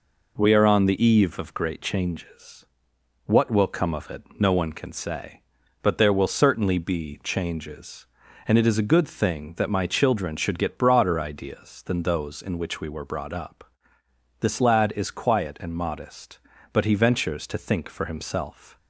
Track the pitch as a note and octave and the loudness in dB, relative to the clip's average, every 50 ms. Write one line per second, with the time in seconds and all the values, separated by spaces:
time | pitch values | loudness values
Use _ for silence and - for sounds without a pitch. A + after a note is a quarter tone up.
0 | _ _ _ _ _ _ _ - G#2 G#2 G#2+ G#2+ G#2+ G#2+ G#2 G2+ G2 F#2+ G2 - | _ _ _ _ _ _ _ 0 4 4 6 6 6 6 6 6 4 4 2 4
1 | A#2 A#2 A2 G#2+ G2+ E2+ - - F#2+ - _ - E2 D#2+ D#2 - - - - G2 | 4 4 6 6 4 2 0 -8 -12 -10 _ -4 -4 -4 -4 -6 -8 -6 -4 -2
2 | F2+ F2+ E2 D#2+ - - - _ - - - - _ _ _ _ _ _ _ _ | -2 -2 -4 -8 -12 -20 -20 _ -20 -20 -20 -20 _ _ _ _ _ _ _ _
3 | _ _ _ _ _ - G#2 C3+ C#3 - A#2 G2+ G2 - - - F#2 E2+ D#2+ D2 | _ _ _ _ _ 4 4 4 4 4 2 2 2 2 0 -4 -2 -2 -2 -6
4 | - - C#2 C#2 - _ - - G#2 G2 F#2 F2+ E2+ D#2+ D2+ - - D2+ D#2 - | -8 -10 -14 -14 -14 _ -4 0 2 2 2 2 0 -2 -6 -10 -14 -12 -12 -10
5 | - F2 E2 D2 - - - _ _ _ _ _ _ _ _ _ - G#2+ F2 - | -8 -8 -8 -8 -10 -14 -18 _ _ _ _ _ _ _ _ _ -2 -2 2 4
6 | A2 G#2 G2+ F#2+ F#2+ F2+ - - D3+ C#3 A#2 A2+ G#2+ F#2+ F#2 F2+ E2 - F2+ E2+ | 4 4 4 4 2 0 2 2 2 2 2 2 0 0 0 0 0 -2 -4 -4
7 | D#2+ D2 D2 - - - - - F2+ E2+ E2+ D#2+ D2+ D#2 D2 D#2 D#2+ - - - | -4 -8 -10 -10 -10 -6 -4 -2 -2 -2 -4 -6 -8 -10 -14 -16 -16 -18 -20 -20
8 | - _ _ _ _ - - - - - A2 A#2 A2+ A2+ G#2+ A2 G#2 G#2+ D#3+ F3 | -20 _ _ _ _ -20 -20 -12 0 2 2 4 4 4 2 2 2 4 2 2
9 | D#3+ - - - G#2+ F#2 E2 D2+ D2 D2+ F2 - G2+ F#2 G2+ F#2+ F#2 F2+ - - | 2 0 -2 -2 0 0 0 -4 -8 -12 -6 -6 -4 -2 0 -2 -2 -2 0 2
10 | C#3+ C3 B2+ G2+ F#2+ E2 D#2 D#2 - - F2+ E2+ G2+ F#2 - _ B2 B2 B2+ B2 | 2 2 2 0 -2 -6 -4 -4 -4 -4 -2 -2 -2 -4 -2 _ 2 4 4 4
11 | G#2 F#2 E2+ D#2+ D2+ D2+ D2+ C#2+ C#2 C#2 - - - - - - - - F2+ F2 | 4 2 0 -2 -2 -6 -8 -10 -12 -12 -12 -14 -18 -20 -20 -18 -8 -6 -4 -2
12 | E2 F2+ E2+ D#2+ D2 D2 D2 - - F#2+ F2+ E2+ E2+ E2 - - D#2+ D#2 D2+ D#2 | 0 0 -2 -2 -2 -6 -10 -12 -8 -8 -6 -6 -6 -8 -8 -8 -8 -8 -8 -10
13 | D2 - D#2 D2+ C#2+ C#2+ E2+ F2+ E2 - _ _ - _ _ _ _ _ _ _ | -8 -8 -8 -8 -8 -8 -8 -10 -10 -12 _ _ -20 _ _ _ _ _ _ _
14 | _ _ _ _ _ _ _ _ - G#2+ - - B2 A#2+ A2+ A2 A2 G#2 - G#2 | _ _ _ _ _ _ _ _ -4 -4 0 2 2 4 4 4 2 2 0 -4
15 | F#2+ - _ - - B2 A2+ G#2 E2 C#2+ - - - E2+ E2+ E2+ F2 E2 D2+ D2+ | -6 -6 _ -4 -2 0 0 0 -2 -4 -8 -10 -10 -6 -4 -4 -4 -4 -6 -8
16 | D2 - - - - _ - _ _ _ _ - - _ _ A2 F#2 G#2+ G#2 G2 | -12 -16 -18 -20 -20 _ -20 _ _ _ _ -20 -20 _ _ 0 2 2 2 4
17 | A2+ A#2+ B2 - - - D2 D2 - - - F2 - - A2+ E2+ D#2 - - - | 4 2 2 2 -2 -4 -6 -6 -8 -8 -10 -10 -4 -2 -4 -4 -4 -10 -10 -8
18 | - - E2 D#2 - - - F#2 D2 - _ _ - - - _ _ | -8 -8 -6 -10 -8 -6 -6 -6 -6 -6 _ _ -20 -20 -20 _ _